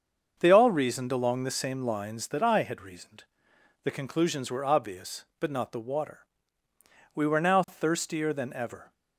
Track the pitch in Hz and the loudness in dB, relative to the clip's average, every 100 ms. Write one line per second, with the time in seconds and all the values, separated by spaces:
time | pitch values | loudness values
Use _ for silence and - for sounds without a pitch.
0 | _ _ _ _ 175 196 247 165 127 127 | _ _ _ _ 8 8 8 4 0 -2
1 | 127 131 123 127 131 - 135 131 123 104 | -4 0 0 0 -4 -4 -6 -4 -4 -4
2 | 104 113 - 147 226 214 113 104 98 90 | -6 -10 -6 -2 2 2 0 -8 -12 -18
3 | - 107 - _ _ _ _ _ 143 - | -20 -20 -20 _ _ _ _ _ -8 -6
4 | 135 160 170 147 120 127 139 151 110 92 | -6 0 0 -2 -6 -4 2 0 0 -14
5 | 98 - - _ 160 135 113 123 113 143 | -12 -14 -16 _ -6 -4 -6 -8 -6 -6
6 | 143 - _ _ _ _ _ _ _ - | -6 -12 _ _ _ _ _ _ _ -20
7 | _ - 151 156 175 190 175 - 160 165 | _ -2 0 2 4 4 2 -2 -2 0
8 | - 160 156 139 123 135 120 92 - _ | -2 -4 -2 -2 -6 -6 -8 -8 -18 _
9 | _ | _